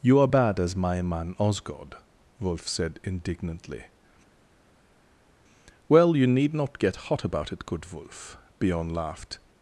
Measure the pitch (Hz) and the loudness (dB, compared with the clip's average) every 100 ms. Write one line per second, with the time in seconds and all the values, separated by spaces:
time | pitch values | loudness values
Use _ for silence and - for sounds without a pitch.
0 | 123 139 135 135 117 95 90 95 90 90 | 6 6 6 4 2 2 -2 0 -2 0
1 | 90 82 85 92 104 98 - 71 76 - | -2 -4 -6 0 0 0 -6 -14 -16 -20
2 | _ _ _ _ 92 85 - - 82 - | _ _ _ _ -4 -4 -6 -4 -4 -6
3 | - 92 95 85 87 82 - 64 - _ | -8 -6 -6 -6 -8 -10 -12 -14 -16 _
4 | _ _ _ _ _ _ _ _ _ _ | _ _ _ _ _ _ _ _ _ _
5 | _ _ _ _ _ _ - _ _ 156 | _ _ _ _ _ _ -20 _ _ 6
6 | 170 151 127 127 147 156 139 - 98 - | 8 4 4 4 2 -2 -6 0 0 0
7 | - 147 92 78 76 - - 82 - 78 | -6 -4 -2 -4 -6 -10 -8 -8 -8 -16
8 | - - - - _ _ 98 85 82 82 | -16 -18 -18 -20 _ _ -2 0 -4 -6
9 | 78 - - - _ _ | -6 -10 -16 -18 _ _